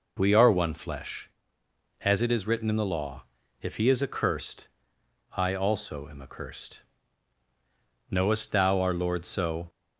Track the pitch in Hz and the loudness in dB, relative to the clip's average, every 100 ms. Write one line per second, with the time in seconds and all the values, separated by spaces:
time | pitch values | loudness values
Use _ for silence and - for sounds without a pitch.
0 | _ - 98 104 120 90 85 80 80 71 | _ 0 4 8 8 6 0 -2 -8 -8
1 | - - - _ _ _ _ _ _ _ | -8 -14 -16 _ _ _ _ _ _ _
2 | 101 101 117 117 98 113 110 107 104 82 | 2 2 2 0 0 -2 0 0 0 -2
3 | 71 67 - _ _ _ 90 - 113 127 | -4 -10 -16 _ _ _ -8 0 2 2
4 | 135 - 98 76 - - - _ _ _ | -2 0 -2 -2 -8 -12 -18 _ _ _
5 | _ _ _ - 92 95 98 107 - 73 | _ _ _ -4 -2 0 0 0 -4 -8
6 | 73 71 69 - 69 - - - _ _ | -10 -12 -14 -12 -12 -12 -16 -18 _ _
7 | _ _ _ _ _ _ _ _ _ _ | _ _ _ _ _ _ _ _ _ _
8 | _ 92 95 110 - 101 95 95 92 90 | _ 0 2 0 0 2 2 2 0 0
9 | 87 90 87 - 85 82 82 _ _ | -2 -2 -4 -2 -2 -4 -8 _ _